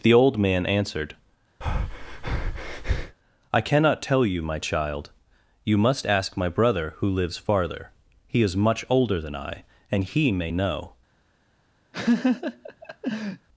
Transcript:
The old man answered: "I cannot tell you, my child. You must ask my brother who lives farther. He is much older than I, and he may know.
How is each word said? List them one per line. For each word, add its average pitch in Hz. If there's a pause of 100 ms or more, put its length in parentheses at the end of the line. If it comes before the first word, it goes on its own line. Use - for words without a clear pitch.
The 113
old 127
man 92
answered: 98 (2250)
"I 117
cannot 147
tell 131
you, 90
my 78
child. 76 (540)
You 107
must 113
ask 101
my 92
brother 87
who 104
lives 92
farther. 92 (380)
He 120
is 92
much 107
older 120
than 76
I, 73 (260)
and 98
he 147
may 87
know. 85 (2500)